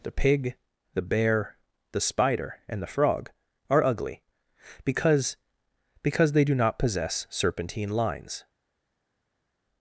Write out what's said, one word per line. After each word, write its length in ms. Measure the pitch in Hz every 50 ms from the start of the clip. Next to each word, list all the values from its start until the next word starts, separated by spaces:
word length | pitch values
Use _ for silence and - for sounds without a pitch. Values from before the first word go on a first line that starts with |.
| -
The 80 | 120
pig, 440 | - - - 139 143 143 131 123 - _ _ _ _ _ _ _ _
the 80 | -
bear, 560 | 90 92 107 110 113 113 110 107 107 - - _ _ _ _ _ _ _
the 100 | - 98
spider, 580 | - - - - 117 139 127 104 76 - - - _ -
and 120 | 110 104
the 60 | 90
frog 440 | - - - 147 135 92 - - - _ _ _ _ _ _ _ _
are 140 | 135 151 -
ugly, 400 | 131 117 95 69 65 - - _ _ _ _ _ _ _ _ - - - - -
because 520 | 139 131 - - 165 151 143 123 - - _ _ _ _ _ _ _ _ _ _ _ _ _ -
because 300 | 151 147 - 165 151 147
they 120 | 151 147
do 100 | 143 143
not 240 | 127 117 110 - -
possess 480 | 139 120 101 87 78 78 - - - _
serpentine 600 | - - - 90 - - 87 85 - 113 104 101
lines. 560 | 104 117 113 104 71 67 - - - - - _ _ _ _ _ _ _ _ _ _ _ _ _ _ _ _ _ _ _ _ _ _ _ _ _ _ _